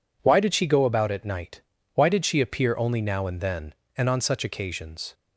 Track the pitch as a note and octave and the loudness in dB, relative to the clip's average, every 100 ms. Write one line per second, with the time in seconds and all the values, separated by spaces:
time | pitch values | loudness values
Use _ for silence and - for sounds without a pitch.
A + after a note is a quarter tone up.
0 | _ _ C3 E3 G3 - D#3 C#3+ C3 A2+ | _ _ 4 4 4 0 2 2 4 2
1 | G#2+ G2+ G#2 F#2 E2+ - _ _ _ - | 0 -2 -4 -6 -8 -16 _ _ _ 2
2 | D#3 G3 - D3+ A#2+ - B2+ A#2 A#2 A#2 | 4 2 0 0 0 0 0 2 0 0
3 | G#2 G2 F#2+ F2+ F#2+ F2 D2+ - _ - | -2 -2 -4 -2 -4 -4 -8 -16 _ -4
4 | B2 B2+ - C#3 G#2+ - F#2+ - D#2+ D#2+ | -2 0 -2 -4 -4 -6 -6 -6 -10 -12
5 | - _ _ | -14 _ _